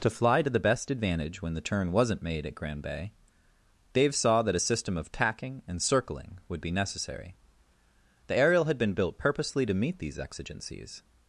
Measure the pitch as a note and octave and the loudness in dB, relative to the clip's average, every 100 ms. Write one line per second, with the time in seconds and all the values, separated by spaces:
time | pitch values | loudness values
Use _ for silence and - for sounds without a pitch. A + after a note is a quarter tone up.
0 | A#2 - A#2 C#3 C#3 A#2 G#2 A2+ - C3 | 0 2 4 4 2 2 4 2 0 -2
1 | G#2 E2+ D2+ - E2+ D#2+ - G2+ F2+ F#2 | 0 0 -2 -4 -4 -4 -2 -2 2 2
2 | A#2+ F#2+ E2+ D#2+ D2 - D#2 D2 C#2+ D2 | 2 0 -2 -4 -6 -8 -8 -6 -6 -8
3 | F#2 - _ _ _ _ _ _ _ B2+ | -8 -14 _ _ _ _ _ _ _ 2
4 | C#3+ C#3+ A#2 A2+ A2 F2 - A#2 - F2 | 4 4 4 6 4 2 2 0 0 -4
5 | D2+ - A#2 A2 C3 C3 - F2 - C3 | -4 -2 -2 -2 -10 -12 -8 -4 2 2
6 | - C#2 - F#2 _ E2+ E2 F#2 G2 - | 0 -10 -10 -18 _ -6 -2 0 -2 -4
7 | - C2 - - _ _ _ _ _ _ | -8 -10 -14 -20 _ _ _ _ _ _
8 | _ _ - F#2+ D3+ F3 D#3 C3+ G#2+ F#2 | _ _ -2 2 4 4 2 2 0 2
9 | F2 - C#3 C3+ D3+ C#3+ A#2+ F#2+ C3 F3+ | 0 2 -2 0 -2 0 2 2 0 -2
10 | D2+ C2+ C2+ - C#2 G1+ - G1+ G#1 - | -8 -8 -10 -10 -12 -12 -14 -14 -14 -18
11 | _ _ | _ _